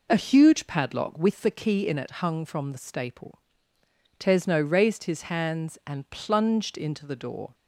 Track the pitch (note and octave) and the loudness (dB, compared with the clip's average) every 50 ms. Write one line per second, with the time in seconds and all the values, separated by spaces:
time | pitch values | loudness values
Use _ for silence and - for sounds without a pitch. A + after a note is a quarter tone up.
0 | _ - - G3+ - - - C4+ D4 D#4 D#4 - - - - D#3+ C3+ B2+ - A#2+ | _ 2 0 0 2 4 8 8 10 10 8 6 -2 -4 -2 -2 -2 -2 -2 -4
1 | - - - D#3 E3 G#3 - - - G#3+ - - - A3 G#3 G3 G3+ - D#3+ C#3+ | -4 -6 -4 0 0 0 0 0 -4 -4 -4 -2 -2 0 0 0 0 -2 -4 -4
2 | B2+ - - - - E3+ D#3+ D#3+ D#3+ - - D#3 C#3 C#3 C3 B2+ - - - D3+ | -6 -8 -8 -4 -4 -4 -2 -4 -8 -6 -6 -6 -6 -6 -8 -10 -14 -10 -8 -8
3 | B2+ A#2+ - - - - - _ _ _ _ _ _ _ _ _ _ _ _ _ | -8 -8 -10 -16 -20 -20 -20 _ _ _ _ _ _ _ _ _ _ _ _ _
4 | _ _ _ _ - G3 F#3+ F3+ - G3 E3+ D3+ D3+ D3 E3 F#3+ G#3 A3+ G3+ - | _ _ _ _ 2 2 2 2 2 0 0 0 2 2 4 4 4 2 2 -2
5 | - - E3 - - - F3+ E3 E3 D#3+ D#3+ E3 D#3+ D#3+ - - _ D3+ D3 C#3 | -6 -6 -6 -6 -6 -6 -4 -4 -2 -4 -4 -4 -6 -8 -10 -14 _ -10 -10 -10
6 | C#3 _ - - - - G#3 G#3+ G#3+ A3+ A3+ A3+ G3 - - - D#3 D3+ D3+ - | -10 _ -16 -14 -4 0 0 2 2 2 0 0 -2 -4 -8 -6 -6 -6 -6 -8
7 | D3 C#3+ C#3 B2 B2 A#2+ A#2+ G2+ G#2 A2+ B2 _ _ | -8 -10 -10 -8 -8 -10 -8 -10 -12 -12 _ _ _